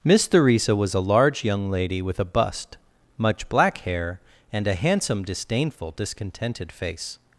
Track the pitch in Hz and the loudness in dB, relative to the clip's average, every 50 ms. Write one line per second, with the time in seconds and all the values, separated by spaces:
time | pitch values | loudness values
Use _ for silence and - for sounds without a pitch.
0 | _ 151 190 220 - - - 180 147 131 117 110 - - 107 101 101 95 90 98 | _ 6 4 4 4 4 4 6 6 6 4 4 4 2 2 2 2 0 0 -2
1 | 92 98 101 113 135 147 139 - - 110 101 101 101 98 95 92 92 87 92 92 | 2 4 4 6 4 4 2 0 -2 -2 -2 0 -2 -2 -2 -2 -2 -2 -2 -4
2 | 92 92 92 - 98 90 - 117 - - - - - _ - - _ _ _ _ | -4 -4 -4 -4 -4 -2 0 0 0 0 -4 -10 -14 _ -18 -20 _ _ _ _
3 | _ _ _ - 110 110 107 - - - - 131 170 196 - - - - 87 87 | _ _ _ -2 0 0 0 -2 -6 -2 2 2 2 2 0 -4 -6 -4 -4 -4
4 | 85 85 90 - _ _ _ _ _ _ - 107 104 101 95 87 107 165 196 202 | -4 -6 -8 -10 _ _ _ _ _ _ -6 -2 -2 -2 -2 0 0 0 0 0
5 | - - 120 101 92 92 92 - - - 113 120 151 160 - - 82 80 80 - | -2 -2 -4 -4 -4 -6 -8 -8 -6 -4 -2 -2 -2 -4 -6 -8 -12 -12 -8 -8
6 | 104 - - - 107 95 - - 113 120 113 - 92 82 - - 92 87 85 - | -8 -8 -6 -8 -10 -10 -8 -6 -6 -6 -6 -8 -10 -12 -10 -8 -8 -8 -8 -8
7 | - - - _ _ _ _ | -12 -14 -14 _ _ _ _